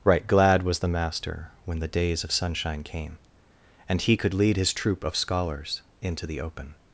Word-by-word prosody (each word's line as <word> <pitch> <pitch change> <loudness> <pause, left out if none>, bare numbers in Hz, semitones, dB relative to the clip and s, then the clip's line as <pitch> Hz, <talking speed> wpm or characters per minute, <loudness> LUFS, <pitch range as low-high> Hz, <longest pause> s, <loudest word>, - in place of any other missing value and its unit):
Right - - +5
glad 95 -1 +6
was 90 -2 0
the 90 - -1
master 85 -2 -4
when 85 -2 -5
the 80 - -4
days 85 0 0
of - - -9
sunshine 80 -3 -1
came 80 0 -10 0.7
and 90 -2 0
he 115 +5 +5
could - - -1
lead 105 +1 +3
his 95 -1 +3
troop - - -2
of - - -3
scholars 85 -5 -2 0.2
into 85 -3 -5
the 80 0 -7
open. 75 -2 -10
85 Hz, 190 wpm, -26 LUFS, 80-95 Hz, 0.7 s, glad